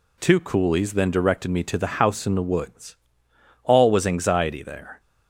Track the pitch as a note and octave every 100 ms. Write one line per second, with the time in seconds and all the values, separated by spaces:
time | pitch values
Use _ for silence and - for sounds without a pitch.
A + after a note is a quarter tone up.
0 | _ _ - F#3 - G2+ F#2 E2 G2+ G2+
1 | F#2 F2+ F#2 F2+ F2+ F2+ E2+ F#2 F#2 -
2 | A2 G#2 G2+ F#2+ F2+ F2+ C#2+ _ - _
3 | _ _ _ _ _ _ - B2+ B2 G#2
4 | F#2+ F2 G2 F2 D#2+ C#2+ C#2 C#2+ C#2 -
5 | _ _